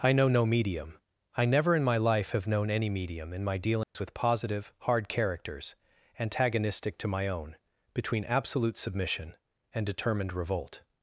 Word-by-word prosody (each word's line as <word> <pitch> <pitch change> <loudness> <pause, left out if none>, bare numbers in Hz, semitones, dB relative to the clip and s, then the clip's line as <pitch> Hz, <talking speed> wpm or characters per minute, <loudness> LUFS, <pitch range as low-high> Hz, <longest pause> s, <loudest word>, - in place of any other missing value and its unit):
I 130 +1 +7
know 135 0 +6
no 120 -3 +5
medium: 100 -9 0 0.4
I 120 - +4
never 150 +8 +5
in 155 - +3
my 120 -3 +4
life 110 -3 +2
have 110 -3 -1
known 105 -1 +1
any 110 0 +1
medium 85 -4 -5
in 95 +2 -5
my 95 -1 -1
dealings 110 +2 -1
with 100 -2 -6
positive, 115 -3 0
hard 115 -4 +1
characters, - - -2 0.4
antagonistic 110 -2 +1
to 105 - -1
my 95 0 -1
own, 80 -4 -6 0.4
between 110 -2 -1
absolute 120 -1 +1
submission 90 -3 -1 0.4
and 110 -2 -1
determined 100 -1 -1
revolt. 90 -2 -4
105 Hz, 165 wpm, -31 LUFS, 95-120 Hz, 0.4 s, I